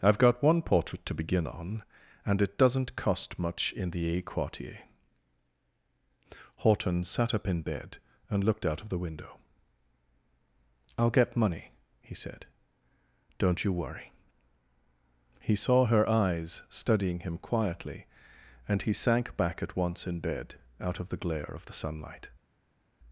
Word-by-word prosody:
I've 105 +2 +6
got 125 +1 +6
one 165 +3 +6
portrait 85 - 0
to - - -2
begin 80 +1 0
on, 100 +8 -7 0.4
and 100 0 +2
it 100 0 0
doesn't 130 -1 +4
cost - - -1
much 85 0 0
in 90 - -3
the 85 0 -1
a - - -2
Quartier." - - -6 1.8
Horton 90 -5 +3
sat 120 +5 +2
up 105 - -1
in 85 -3 0
bed - - -7 0.3
and 100 -1 +1
looked 110 +1 +1
out 75 +5 -1
of 110 - -13
the 90 - -1
window. 80 -3 -8 1.6
"I'll 115 0 +4
get 125 +1 +4
money," 105 -8 0 0.3
he - - -12
said. - - -7 0.9
"Don't 90 -2 +2
you 100 - +2
worry." 90 -2 -6 1.3
He 105 - +1
saw 125 +5 +5
her 110 -2 +4
eyes 90 -7 +1
studying 95 -5 +1
him 85 -1 -6
quietly 110 -4 -3 0.6
and 100 - +1
he 105 - +1
sank 120 +2 +3
back 85 0 -1
at - - -7
once 90 -1 -1
in 85 -2 -4
bed 80 -1 -5 0.2
out 90 0 -4
of 90 - -7
the - - -4
glare 80 -4 -4
of - - -13
the - - -13
sunlight. 80 -2 -6
95 Hz, 150 wpm, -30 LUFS, 85-110 Hz, 1.8 s, I've